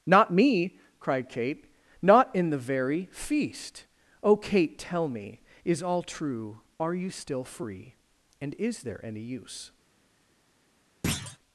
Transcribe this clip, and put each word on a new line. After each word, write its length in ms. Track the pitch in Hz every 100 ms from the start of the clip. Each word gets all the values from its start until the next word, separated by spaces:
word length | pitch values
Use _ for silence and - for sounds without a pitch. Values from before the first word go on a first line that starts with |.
"Not 280 | - 190 220
me," 440 | 180 277 202 180 - _ _
cried 300 | - 135 120
Kate, 360 | 135 120 151 - _ _ -
"not 340 | 175 226 254
in 140 | 185 170
the 80 | 143
very 500 | 123 135 127 156 185
feast." 760 | - - 302 156 - - - - _ _ _
"Oh, 120 | 208 208
Kate, 400 | - 202 151 -
tell 300 | - 175 160
me, 340 | 117 101 107 _ -
is 200 | - 156
all 200 | 180 180
true? 580 | 170 - 151 117 107 110 _ _
Are 160 | 165
you 140 | 180 185
still 340 | - - 131
free? 540 | 127 - 113 95 123 _ _ _ _ _
And 140 | 143
is 280 | - 220 226
there 220 | 120 -
any 160 | 113 107
use?" 500 | 117 127 - - - _ _ _ _ _ _ _ _ _ _ _ _ _ - - - - _